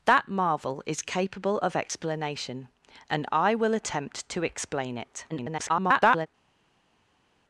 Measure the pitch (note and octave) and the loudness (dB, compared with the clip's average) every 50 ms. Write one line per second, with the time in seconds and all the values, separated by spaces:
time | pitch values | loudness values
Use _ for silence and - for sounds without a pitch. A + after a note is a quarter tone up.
0 | _ G#3+ A#3+ C#4+ - - G3 F#3+ F#3 E3+ D#3 D3 - C3 C3+ D3 - - D#3 - | _ 6 4 4 4 0 0 2 2 2 2 0 -2 -6 -6 -4 -6 -6 -6 -6
1 | - - - F#3 F#3 F#3+ - G3 F#3 G3 G#3 G#3 - F#3 - D#3 - - - - | -6 -4 -2 -2 -2 -2 -4 -2 -2 0 0 2 0 0 0 -2 -2 -2 -8 -6
2 | - D#3+ D#3 D#3 D#3 D3 D3 - - - B2 C3 C3+ - _ _ _ _ - - | -4 -4 -2 -2 -4 -4 -4 -6 -8 -8 -8 -10 -12 -14 _ _ _ _ -20 -20
3 | - _ D#3 D3+ D3 - - D#3 F3 G3+ A3+ A3 A3+ A3 A3 G#3+ - - - D3+ | -4 _ -2 -2 0 0 2 4 4 4 4 4 2 2 2 0 -2 -2 -4 -4
4 | C#3+ - - - - _ - F#3 B2 B2 - - - _ - C#3+ C3 B2+ B2 A#2 | -4 -6 -10 -12 -12 _ -4 -2 -2 -2 -4 -6 -8 _ -4 -4 -4 -4 -6 -8
5 | - _ _ - - - E3 C#3 B2 D3+ D#3+ D3+ - - D#3+ F3 F#3+ F3+ - - | -8 _ _ -18 -10 -8 -8 -6 -6 -6 -6 -6 0 0 0 2 4 4 4 6
6 | - A3 B3+ E3 D#3+ - _ _ _ _ _ _ _ _ _ _ _ _ _ _ | 6 6 6 4 0 -6 _ _ _ _ _ _ _ _ _ _ _ _ _ _
7 | _ _ _ _ _ _ _ _ _ | _ _ _ _ _ _ _ _ _